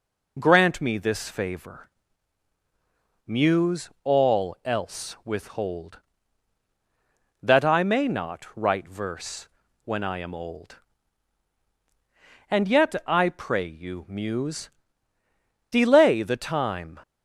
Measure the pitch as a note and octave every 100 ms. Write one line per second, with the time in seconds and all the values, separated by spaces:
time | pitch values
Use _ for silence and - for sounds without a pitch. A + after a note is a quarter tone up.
0 | _ _ _ - D3 F3+ F3+ - C3+ A2
1 | A2 G#2 - - F#2 F2+ F#2 F#2+ - _
2 | _ _ _ _ _ _ _ _ _ _
3 | _ _ - A#2 D3+ E3+ F3 F3 - _
4 | C#3 C#3 C3 G#2+ F#2 - B2+ A2+ - -
5 | - - A#2 G#2 - - G2 F2 E2+ -
6 | _ _ _ _ _ _ _ _ _ _
7 | _ _ _ _ G#2+ C3 D3+ E3 F#3+ A#3
8 | C#4+ C3 E2+ E2+ - - G#2 F#2+ F2+ F#2+
9 | G2 E2 - - - _ _ _ - G#2+
10 | G2 F2+ F2 E2+ E2+ E2 - - _ _
11 | _ _ _ _ _ _ _ _ _ _
12 | _ _ _ - _ G#3 G3 C4+ D#4 -
13 | - E3+ F3+ - - G#2+ F2 D#2 F2+ F2+
14 | D#2+ G2 G#2+ A#2 C#3+ D#3 - _ _ _
15 | _ _ _ _ _ _ _ A#3+ A#3+ C#4+
16 | D4+ A#2 G#2 B2+ - D#3+ A#2+ F2+ E2 D#2
17 | _ _